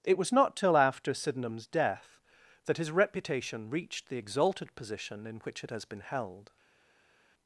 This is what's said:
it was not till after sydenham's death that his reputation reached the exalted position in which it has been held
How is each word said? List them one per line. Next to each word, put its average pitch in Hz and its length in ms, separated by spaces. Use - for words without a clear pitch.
it 190 140
was 180 140
not 262 240
till 175 220
after 135 360
sydenham's 120 540
death 131 500
that 147 120
his 160 120
reputation 151 800
reached - 400
the 131 80
exalted 135 560
position 104 540
in 113 120
which - 240
it - 60
has 110 160
been 104 140
held 101 520